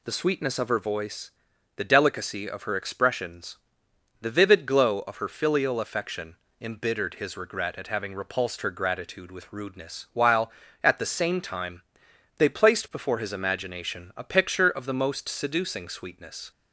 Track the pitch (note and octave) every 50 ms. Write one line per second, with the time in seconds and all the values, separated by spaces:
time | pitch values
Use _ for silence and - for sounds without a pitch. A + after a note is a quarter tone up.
0 | _ - A2+ - - F3+ G3 - D#3+ C#3 - - B2 A2+ B2 G#2+ - G#2+ G#2 G#2
1 | G#2 G#2 - - - - _ _ _ _ _ _ _ _ _ - G2+ G2+ C3+ C#3
2 | D3+ D3 - A#2+ - - - G2+ G2+ G2 - G2+ - G#2+ G2+ F#2+ - - - -
3 | B2+ B2+ A#2+ - F#2+ E2+ F2 F2 - - - _ _ _ _ _ _ _ _ _
4 | _ _ _ _ - A#2 A2+ D#3 F#3 F#3+ G#3 F3 D3 B2 C3+ C#3 C3 A2+ G2+ G2+
5 | - - - - G#2+ F#2+ - - D#3 D#3 D3+ D3 C3+ C3+ B2 A#2 G#2+ - - G#2+
6 | G#2 - - - E2 E2 E2 _ _ _ _ _ A2+ A2+ A2+ G2 - A2+ A2+ G#2+
7 | G2 F2+ - - G#2 F#2+ - F#2+ F2+ F2 - F#2 F2+ F2 - - F#2+ - A2 G2+
8 | G2 G2 G2 G2 G2 _ - B2+ B2 A#2 - - - G#2 F2 F2+ F#2+ F#2 F#2 F2
9 | F2 - - G2 F#2 F2 F#2 F2+ - - - G#2 G#2 G2 F2+ F#2+ E2+ E2 - -
10 | - _ _ A#2 A#2 A#2+ A#2 A2+ A2+ - - - - - _ _ - D3+ D#3 -
11 | F#3 - - - F3 E3+ F3+ F#3 F3 - F#2+ F2+ F2+ F2 F2 F2 _ _ _ _
12 | _ _ _ _ _ _ _ _ D#3+ C#3 - - - A3 A#3 A3 - - - C#3+
13 | - C#3 A#2+ A2 A2 F#2+ G2+ F#2+ F#2+ F#2+ F#2+ F#2 G2 F#2 F2+ F2 E2+ - - F#2
14 | F2+ F#2 - - A#2+ _ - F#3+ F#3 - - - F#3 F3+ - C#3 B2+ C3+ C3 C3
15 | C3 C#3 C#3 - - - - - - C#3 D3+ E3+ F#3+ - - G#2 F2 E2+ - -
16 | - F#2 F2 _ F2+ D#2+ - - - - _ _ _ _